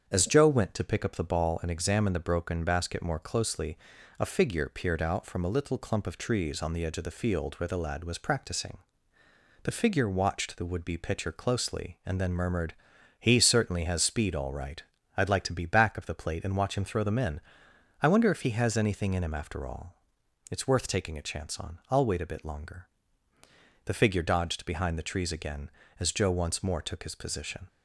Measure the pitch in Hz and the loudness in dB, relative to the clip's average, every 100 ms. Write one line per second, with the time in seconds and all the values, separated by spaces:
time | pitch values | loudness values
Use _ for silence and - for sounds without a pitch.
0 | _ 98 - 151 156 131 95 - 92 107 | _ 2 6 8 8 6 2 -2 -2 0
1 | 98 - 85 87 82 82 87 82 98 104 | -2 -4 -2 2 2 0 -4 -2 2 2
2 | 101 87 80 85 - 85 82 87 - - | 2 0 0 0 0 -2 2 0 0 -4
3 | 85 80 - 117 110 - 78 - - - | -4 -4 -2 -2 -2 -2 -6 -8 -18 -20
4 | - - 90 - 165 82 67 - 92 80 | -20 -6 -2 2 2 2 -2 -2 0 0
5 | 80 92 - 92 87 123 - 131 - 107 | 0 -2 -4 -4 -2 -2 -2 -6 -2 -2
6 | 95 - - 110 80 69 78 85 82 82 | -2 -8 -2 0 0 -2 -4 -2 -2 -4
7 | 85 - 120 85 71 - 87 90 80 71 | -8 -4 0 0 -2 -4 -4 -2 -4 -6
8 | 82 85 - 135 - - - - _ _ | -6 -6 -4 -4 -4 -8 -8 -14 _ _
9 | _ _ _ _ _ _ - - 233 170 | _ _ _ _ _ _ -6 0 2 2
10 | 110 92 98 - - - 87 90 85 85 | 0 2 0 0 -8 -6 -4 -4 -4 -6
11 | - 98 85 - - 123 - - 82 - | -4 -4 -4 -4 -2 0 -2 -6 -10 -12
12 | - 92 92 87 90 87 82 - _ - | -6 -2 0 0 0 -2 -4 -8 _ -20
13 | - _ 113 120 - 120 107 87 85 82 | -20 _ 4 6 6 4 2 -2 -2 0
14 | - - 101 80 67 71 69 76 - _ | 0 0 0 0 -4 -6 -8 -12 -18 _
15 | _ - 98 98 - 85 85 110 110 - | _ -2 2 2 0 -6 4 6 6 2
16 | - 80 - 82 98 98 98 - 92 107 | -8 -6 -4 -4 -2 0 0 -2 -2 0
17 | 104 110 110 76 - - - _ _ _ | 0 0 0 -4 -12 -20 -20 _ _ _
18 | 147 208 233 165 131 110 120 110 107 98 | 4 6 4 2 0 2 2 4 2 2
19 | 101 92 85 76 73 73 65 60 90 _ | 0 0 0 -4 -6 -8 -8 -8 -12 _
20 | _ _ _ _ - 107 - 131 - 95 | _ _ _ _ -10 -6 2 2 2 -2
21 | - 76 - 82 73 - 78 82 _ 131 | -2 -8 -8 -8 -8 -10 -10 -12 _ 2
22 | 123 87 80 80 78 73 76 - - _ | 4 0 -2 -8 -8 -10 -10 -14 -18 _
23 | _ _ _ _ - _ _ _ - - | _ _ _ _ -20 _ _ _ -8 2
24 | 117 92 82 87 85 - - 80 90 82 | 4 4 2 2 2 -4 -6 -2 0 -2
25 | - 98 87 80 78 71 73 _ - - | -2 -2 -2 -4 -6 -8 -10 _ -20 -4
26 | 87 - 98 90 85 - 95 82 - - | -4 2 2 4 0 0 0 -2 -4 -8
27 | 80 - 82 78 73 - 95 _ | -10 -10 -8 -8 -8 -12 -14 _